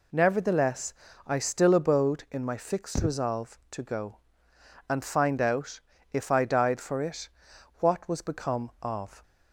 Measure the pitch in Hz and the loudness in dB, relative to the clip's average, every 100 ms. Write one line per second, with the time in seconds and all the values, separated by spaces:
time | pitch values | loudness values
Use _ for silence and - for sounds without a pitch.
0 | _ 151 180 202 196 170 131 127 - - | _ 2 2 2 0 2 2 -2 -12 -14
1 | - - - 139 - - 180 180 156 143 | -20 -20 -4 -4 -4 4 6 6 6 4
2 | 139 151 - 135 123 120 - 190 - - | 4 0 -6 -6 -4 -6 -6 -8 -2 -2
3 | 160 139 120 113 117 - _ - 123 110 | 0 0 -2 -2 -6 -16 _ -14 -6 -6
4 | 104 - _ _ _ _ - - - 135 | -6 -12 _ _ _ _ -20 -20 -4 -4
5 | - 151 143 135 120 123 147 - _ _ | 0 2 2 2 0 0 -4 -18 _ _
6 | _ 139 - 135 127 131 123 123 - 135 | _ -6 2 2 4 2 2 0 -4 -6
7 | 156 - - _ _ - - _ 170 180 | -6 -8 -16 _ _ -20 -20 _ 0 0
8 | - 170 - 151 - 123 120 _ 120 110 | -4 -6 -4 -6 -4 -4 -4 _ -6 -6
9 | 98 - _ _ _ | -8 -14 _ _ _